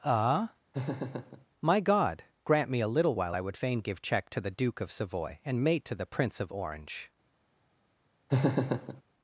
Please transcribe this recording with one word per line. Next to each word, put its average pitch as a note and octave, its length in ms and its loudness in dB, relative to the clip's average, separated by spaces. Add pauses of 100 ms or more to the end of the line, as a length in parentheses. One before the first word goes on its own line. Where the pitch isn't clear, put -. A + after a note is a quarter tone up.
Ah! C3+ 500 2 (1080)
my F3 180 4
God, F3+ 440 2 (200)
grant D3+ 260 2
me B2+ 100 2
a G#2+ 80 2
little C#3+ 260 2
while; F2+ 220 0
I F#2 80 0
would F#2+ 160 -6
fain B2+ 240 0
give G2+ 200 -4
check - 300 -2
to - 100 -4
the F#2+ 100 -4
Duke A#2+ 300 -2
of F#2 100 -6
Savoy E2+ 540 -6
and B2+ 200 -2
mate D#3+ 220 2
to A2+ 100 -6
the F2+ 100 -6
Prince - 340 -2
of G2 120 -4
Orange! D#2 600 -8 (2000)